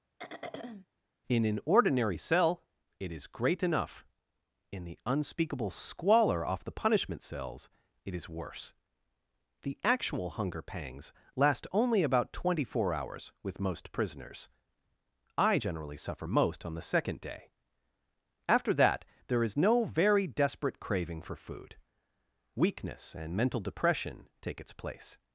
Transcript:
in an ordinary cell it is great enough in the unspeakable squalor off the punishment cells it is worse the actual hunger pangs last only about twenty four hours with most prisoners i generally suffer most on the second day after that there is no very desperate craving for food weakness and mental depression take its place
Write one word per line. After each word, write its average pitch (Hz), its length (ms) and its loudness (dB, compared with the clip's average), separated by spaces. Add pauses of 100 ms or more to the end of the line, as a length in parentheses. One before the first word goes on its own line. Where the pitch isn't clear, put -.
(1300)
in 117 160 4
an 107 220 2
ordinary 143 520 4
cell 170 440 2 (380)
it 90 120 -4
is 80 140 -8
great 156 380 0
enough 151 420 -2 (680)
in 92 120 -8
the 82 140 -10 (100)
unspeakable 139 640 0
squalor 170 720 2
off 92 180 -2
the - 140 -10
punishment 220 420 0
cells 65 480 -8 (380)
it 92 80 -4
is 85 160 -6
worse - 440 -8 (920)
the 139 180 -4
actual 143 480 0
hunger 87 320 -4
pangs 71 500 -10 (240)
last 139 360 2
only 226 320 4
about 127 280 2
twenty 170 320 0
four 101 300 0
hours 57 380 -6 (100)
with 95 180 -6
most 95 320 -4
prisoners 71 560 -6 (880)
i 196 220 4
generally 80 420 -2
suffer 80 300 -6
most 95 400 2
on 82 80 -4
the 82 140 -4
second - 340 0
day - 300 -10 (1000)
after - 240 2
that 127 320 4 (220)
there 120 160 2
is 110 120 0
no 220 300 6
very 190 420 4
desperate 143 520 0
craving 85 420 -2
for 87 140 -8
food - 400 -12 (800)
weakness 113 600 -2
and 80 220 -4
mental 120 240 0
depression 87 680 -2 (120)
take - 180 -6
its - 140 -14
place - 460 -10 (160)